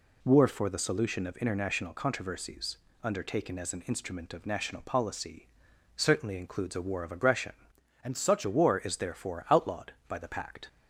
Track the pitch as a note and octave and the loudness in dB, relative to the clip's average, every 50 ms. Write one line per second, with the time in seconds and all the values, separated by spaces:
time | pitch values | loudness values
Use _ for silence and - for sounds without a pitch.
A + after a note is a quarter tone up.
0 | _ _ _ _ _ B2+ C3 D3 C3+ A#2 - - G#2 F#2+ F#2 F#2 - - F#2+ G2 | _ _ _ _ _ 6 8 8 8 6 4 2 4 4 4 4 2 -2 0 0
1 | A#2 G#2+ - G#2 F#2 F2+ - - A#2 A#2+ G#2 G2 G2+ F#2+ - - F#2 - - - | 0 0 0 -4 -4 -4 -4 -2 -2 0 0 0 0 0 -2 -2 -4 -6 -8 -4
2 | - C#3 A#2+ - F#2 F#2 F2 - - - - - - - - _ _ _ _ _ | -4 -4 -2 -2 -6 -6 -6 -6 -8 -12 -10 -8 -8 -8 -8 _ _ _ _ _
3 | - A2 G#2 F#2 E2+ - - G#2+ - - F#2 F2+ F2 - - F2+ - - B2 - | -6 -4 -4 -4 -4 -2 -4 -4 -4 -4 -8 -8 -6 -8 -8 -8 -6 -4 -6 -6
4 | - - F#2 F2 E2 - - - - G#2 G#2 G2 - - - F2 - - - B2+ | -4 -8 -8 -8 -8 -10 -12 -10 -4 -4 -4 -4 -4 -6 -8 -10 -8 0 0 0
5 | A#2 G2+ - - - E2 D#2+ - - _ _ _ _ _ _ _ _ _ _ - | 0 0 -6 -8 -10 -12 -12 -16 -20 _ _ _ _ _ _ _ _ _ _ 0
6 | - D3+ D3+ - - G#2+ F#2+ F2+ F2+ - - - F#2+ F2 - F2+ F2 F#2+ F#2+ F2+ | 2 2 2 2 0 -6 -6 -6 -8 -6 -4 -4 -4 -4 -4 -6 -4 -4 -4 -4
7 | E2+ E2 F2+ F2 B2 C3 B2+ - - - - _ - _ _ _ _ _ _ _ | -6 -8 -4 2 4 4 4 4 -2 -8 -12 _ -20 _ _ _ _ _ _ _
8 | - B2+ C3 - - - G3+ G3+ - G2+ G2 C#3+ E3+ C#3 G2 F#2+ - G2+ - - | -10 -8 -6 -2 2 2 2 4 2 0 4 6 6 6 4 2 0 -4 -4 -4
9 | G2 F2+ E2 - - G2 E2+ E2+ - - D3 E3 - - F2 E2+ - - - _ | -4 -6 -6 -6 -8 -6 -6 -6 2 4 4 4 4 2 -8 -8 -12 -16 -20 _
10 | _ _ - E2+ E2+ - - - - - - - - - _ _ _ | _ _ -10 -10 -8 -8 -8 -8 -8 -8 -14 -18 -18 -20 _ _ _